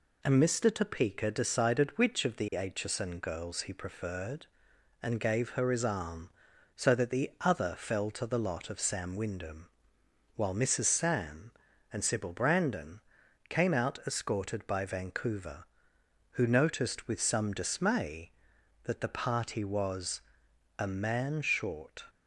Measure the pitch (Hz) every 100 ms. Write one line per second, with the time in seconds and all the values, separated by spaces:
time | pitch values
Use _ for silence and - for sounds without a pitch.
0 | _ _ 147 135 143 - 226 220 208 -
1 | 110 - 107 107 120 - 117 120 143 -
2 | 240 - 123 107 104 87 95 - 98 -
3 | 95 87 92 82 85 - - 95 98 -
4 | 87 90 98 151 - _ _ _ _ _
5 | 117 113 113 110 120 - 127 123 117 98
6 | 85 82 82 _ - - _ - 143 120
7 | 120 127 - _ 185 175 90 85 - 110
8 | 107 - 117 120 104 82 - 104 - 98
9 | 90 95 110 92 82 78 87 _ _ _
10 | _ _ _ - 101 95 131 - 117 -
11 | 170 147 78 78 107 _ _ _ _ 107
12 | - 117 90 85 127 180 160 98 76 98
13 | _ _ _ _ - - 185 139 127 -
14 | - - - 101 95 107 - 98 98 95
15 | 92 - 120 104 90 76 - _ _ _
16 | _ _ _ - 120 123 160 - 123 -
17 | - 110 - 113 107 95 90 - 185 233
18 | 82 80 82 _ _ _ _ _ - 113
19 | 113 - - 120 113 117 101 101 98 92
20 | 90 - _ _ _ _ _ - 101 95
21 | 107 120 135 156 139 - 104 78 73 -
22 | - _